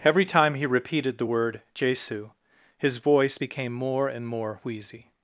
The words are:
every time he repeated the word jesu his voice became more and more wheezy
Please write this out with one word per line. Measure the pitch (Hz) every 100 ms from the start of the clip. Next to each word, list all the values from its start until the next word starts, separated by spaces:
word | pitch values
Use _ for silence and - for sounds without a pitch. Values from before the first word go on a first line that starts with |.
every | 151 170
time | 190 170 151
he | 139
repeated | 139 123 - 156 135 117
the | 117
word | 117 117 110 _
jesu | - 131 131 - 107 107 _ _ _ _ _
his | 143 120
voice | 147 147 135
became | - 131 - 123
more | 120 131 131 139
and | 120 117
more | 117 110 104
wheezy | - 107 104 113 _ _